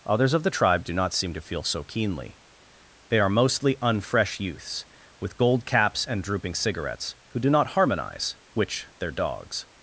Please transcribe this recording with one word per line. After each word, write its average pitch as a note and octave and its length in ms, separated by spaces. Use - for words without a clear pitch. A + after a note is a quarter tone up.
Others B2+ 280
of D#3 100
the - 60
tribe F2+ 340
do E2+ 100
not F#2 200
seem F2 200
to D#2+ 80
feel D#2+ 220
so D#2 200
keenly. F2+ 540
They A2+ 100
are G2+ 100
mostly C3 520
unfresh A2 580
youths, - 460
with - 200
gold B2 280
caps G#2+ 400
and G#2+ 180
drooping F#2+ 320
cigarettes, D#2+ 600
who B2+ 100
do C3 120
not D3 180
harmonize E2+ 680
which - 340
their E2+ 120
dogs. C#2 560